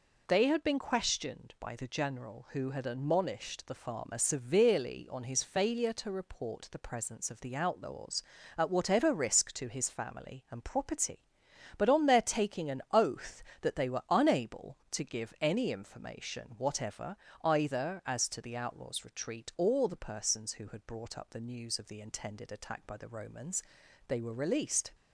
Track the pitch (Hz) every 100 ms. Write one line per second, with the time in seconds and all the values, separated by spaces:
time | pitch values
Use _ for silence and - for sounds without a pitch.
0 | _ _ - 185 262 311 302 277 - 233
1 | - - 151 - 120 - - 120 127 -
2 | 143 127 120 113 - 143 131 135 127 127
3 | 143 170 170 101 - - - 135 - 113
4 | - 113 - 139 123 180 240 180 123 64
5 | - 127 123 131 - 190 208 233 233 226
6 | 220 190 - - 117 110 - - - 120
7 | - 117 - 113 127 131 175 87 73 67
8 | - - - - - - 160 180 175 208
9 | 320 202 117 - - - 123 131 123 -
10 | 120 - - 127 _ 120 - 254 - -
11 | - - _ _ _ - - - 202 302
12 | 294 247 - - 208 - 156 131 - 214
13 | 180 - - - - - 156 - 131 127
14 | - 185 302 180 113 90 - - _ -
15 | 147 120 110 - 151 208 226 101 101 -
16 | - - - - - 104 131 - 110 -
17 | 120 196 - - 160 151 147 131 147 185
18 | - 123 - - 120 120 120 127 123 -
19 | 120 - - 113 - - 180 277 220 180
20 | - 107 - 110 110 - 104 107 - 113
21 | 117 - - 120 120 123 117 - 107 107
22 | 107 - 107 104 110 104 - 113 - 107
23 | 107 113 107 113 143 185 - - - _
24 | - 123 117 113 151 277 - - - -
25 | _